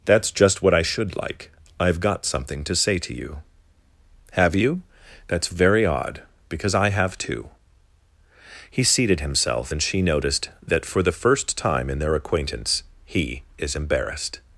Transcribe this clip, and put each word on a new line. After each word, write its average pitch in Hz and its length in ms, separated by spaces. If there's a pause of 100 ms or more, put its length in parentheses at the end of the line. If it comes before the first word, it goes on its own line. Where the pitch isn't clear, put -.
"That's - 260
just 98 300
what 92 120
I 82 80
should 98 340
like. - 360 (280)
I've 87 200
got 101 260
something 71 380
to 90 120
say 98 240
to - 140
you." 67 280 (880)
"Have 87 240
you? 139 260 (460)
That's - 200
very 95 380
odd, 67 360 (280)
because 98 260
I 101 140
have 95 280
too." 55 320 (1200)
He - 140
seated 104 360
himself, 69 540
and 78 100
she 95 220
noticed 71 480 (120)
that 80 220
for - 180
the 87 100
first - 440
time 67 320
in 69 100
their 76 160
acquaintance, 69 680 (220)
he 64 380 (140)
is 73 180
embarrassed. 73 680 (160)